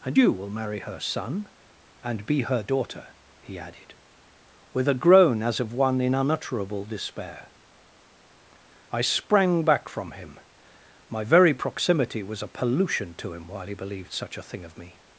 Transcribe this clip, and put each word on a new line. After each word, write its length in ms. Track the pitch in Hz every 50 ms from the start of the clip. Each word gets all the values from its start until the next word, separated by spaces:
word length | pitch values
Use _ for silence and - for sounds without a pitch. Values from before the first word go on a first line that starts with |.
| -
And 160 | 131 147
you 160 | 254 254 202
will 180 | 113 92 98 101
marry 300 | 104 110 110 107 107 101
her 200 | - 110 95 82
son, 480 | - - - 113 92 113 151 208 208 - - _ - - - _ - - - -
and 240 | - 123 117 101 104
be 160 | - 151 147
her 200 | 117 - 131 117
daughter!" 540 | 104 - 135 135 117 - - - - - - - _ - - -
he 180 | - - 98 87
added, 360 | 82 87 87 - - - - - - - _ - - - _ - _ - - - - -
with 160 | - 131 127
a 60 | 143
groan 480 | 135 127 131 170 185 190 185 151 117 110
as 180 | 110 120 110 -
of 140 | 123 107
one 300 | 117 127 135 131 131 127
in 100 | 127 127
unutterable 720 | 131 135 135 139 156 156 - - 131 107 98 95 104 101 101
despair. 680 | 107 110 98 - - - - 92 87 78 - - - - - - - - - - - _ - _ - - _ - _ - - - - - - - - - - - _
I 80 | - 120
sprang 640 | 117 - - - - - 208 202 190 180 175 170 160
back 240 | 156 147 - -
from 260 | - - - 95 90
him. 280 | - - - - 73 - - _ _ _ - - - - - - - - - _
My 140 | 113 110
very 320 | 107 107 147 180 185 165 135
proximity 720 | 127 - 135 - - - - 175 156 123 - - 113 98
was 180 | 98 107 101
a 60 | 107 101
pollution 680 | _ - 131 120 123 160 196 - - - 104 85 80
to 180 | - - 98 85
him 120 | 85 85
while 200 | 85 98 101 92
he 80 | 95 101
believed 380 | 90 95 98 101 95 90 -
such 240 | - - 104 92 -
a 60 | -
thing 220 | 87 - - 98 87
of 120 | 82 -
me! 240 | 90 87 90 - - _ - _